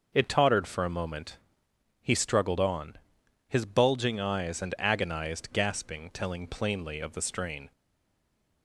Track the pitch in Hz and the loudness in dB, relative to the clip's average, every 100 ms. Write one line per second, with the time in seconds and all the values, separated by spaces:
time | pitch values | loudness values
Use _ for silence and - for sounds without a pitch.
0 | _ 147 131 - 139 107 92 - 87 85 | _ 0 2 6 6 6 2 -2 -2 -2
1 | 82 76 73 - _ _ _ _ _ _ | -4 -6 -10 -16 _ _ _ _ _ _
2 | - 120 - 110 95 90 95 85 76 - | 0 0 4 2 2 2 2 0 -8 -16
3 | _ _ _ _ _ 127 107 101 127 131 | _ _ _ _ _ -2 2 4 4 4
4 | 120 107 98 98 85 92 95 - 101 107 | -2 -2 -2 0 -2 -4 -6 -2 0 2
5 | 87 80 78 82 - - 101 98 - 78 | 0 -2 -4 -6 -2 0 0 -2 -10 -12
6 | 80 - 92 87 87 - 107 101 80 76 | -12 -6 -6 -6 -8 -4 -2 -2 -6 -8
7 | 78 87 - - 90 73 69 _ _ _ | -8 -6 -6 -6 -6 -8 -14 _ _ _
8 | _ _ _ _ _ _ | _ _ _ _ _ _